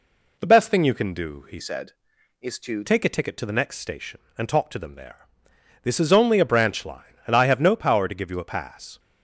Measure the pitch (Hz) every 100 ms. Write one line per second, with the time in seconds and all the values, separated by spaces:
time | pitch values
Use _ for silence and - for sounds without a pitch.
0 | _ _ _ _ 170 226 - 190 147 110
1 | 104 87 80 73 - 85 - 67 69 _
2 | _ _ _ _ 123 - - 107 104 226
3 | - - 123 - 107 110 143 - - 73
4 | - - _ - 113 151 - - 80 69
5 | 64 - _ _ _ _ _ _ 120 123
6 | 156 196 240 214 143 117 110 - - 67
7 | - _ - 117 127 127 151 147 151 110
8 | 95 95 87 90 85 95 67 - - -
9 | _ _